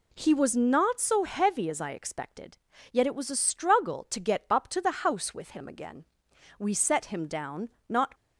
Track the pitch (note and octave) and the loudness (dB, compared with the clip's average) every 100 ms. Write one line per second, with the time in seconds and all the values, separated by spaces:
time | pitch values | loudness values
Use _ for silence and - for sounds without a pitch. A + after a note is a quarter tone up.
0 | _ - D#4 D4 C4+ B3 A#3+ C#4 G4+ B4 | _ -2 2 4 4 4 4 4 4 0
1 | - A4 F#4 - F#4+ E4 E3 D3+ D3 C3+ | 2 2 0 2 2 2 -4 -4 -8 -8
2 | - - C3 - - - _ - - A#3+ | -10 -10 -12 -14 -20 -20 _ -20 -2 0
3 | C4 C#4 B3 C#4 - - E4+ A4 B3+ C3+ | 2 -2 -6 -2 -2 0 4 4 2 -8
4 | - - F3+ G3+ _ A#3+ - F#4 F4+ - | -8 -6 -2 -2 _ 0 0 -2 -2 0
5 | F4+ G#3 - - E3 F3+ C#3 - D3 - | -2 -2 -6 -10 -12 -14 -14 -14 -14 -14
6 | - _ _ _ - - G#3 G3 - G3+ | -20 _ _ _ -20 -4 -2 0 2 2
7 | - F#3 D#3 D#3 C#3+ D3+ A3+ _ _ A#3 | 0 -8 -6 -6 -6 -8 -10 _ _ 0
8 | C4+ - _ | 0 -6 _